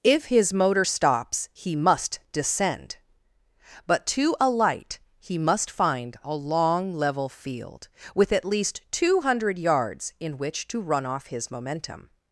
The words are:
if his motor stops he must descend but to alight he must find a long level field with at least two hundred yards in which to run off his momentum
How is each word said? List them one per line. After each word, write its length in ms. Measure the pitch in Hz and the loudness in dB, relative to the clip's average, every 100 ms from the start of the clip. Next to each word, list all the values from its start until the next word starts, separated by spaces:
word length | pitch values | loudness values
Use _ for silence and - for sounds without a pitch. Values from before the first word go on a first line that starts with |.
if 220 | 233 294 | 6 4
his 260 | - 240 190 | 4 2 4
motor 340 | 190 190 196 | 2 4 4
stops 640 | 185 - 151 123 117 - - | 0 2 4 2 -2 -8 -8
he 240 | - 185 151 | -10 -6 2
must 440 | 170 165 - - _ | 4 4 0 -10 _
descend 680 | 151 139 - 190 127 67 - _ _ _ _ _ _ - - - | -4 -4 0 0 -2 -10 -20 _ _ _ _ _ _ -20 -18 -2
but 200 | 175 - | -2 0
to 260 | - 294 - | 0 0 2
alight 600 | 262 233 208 123 - - _ _ | 2 4 2 0 -10 -18 _ _
he 180 | - 175 | -6 -2
must 320 | 160 208 - | 2 0 -2
find 460 | - 175 131 120 - | 0 0 0 -8 -14
a 100 | 139 | -8
long 600 | 151 143 160 165 175 190 | -8 -2 2 2 2 -2
level 340 | 165 147 139 135 | 0 -2 0 -6
field 640 | - 139 123 95 - - _ - - | -8 -10 -10 -12 -16 -20 _ -6 0
with 160 | 202 | 2
at 140 | 208 185 | 2 0
least 340 | 208 196 - _ | -2 -4 -6 _
two 300 | - 339 381 | -2 2 2
hundred 380 | 277 240 214 180 | 2 0 -2 0
yards 560 | 165 147 110 73 - _ | 2 2 0 -6 -14 _
in 180 | 160 139 | -10 -6
which 300 | 135 - - | -6 -6 -8
to 140 | 233 | -8
run 240 | 175 143 131 | -2 -2 0
off 220 | 135 - | -8 -6
his 220 | 120 - | -8 -8
momentum 600 | 127 127 156 - 80 - _ _ | -8 -8 -8 -8 -16 -18 _ _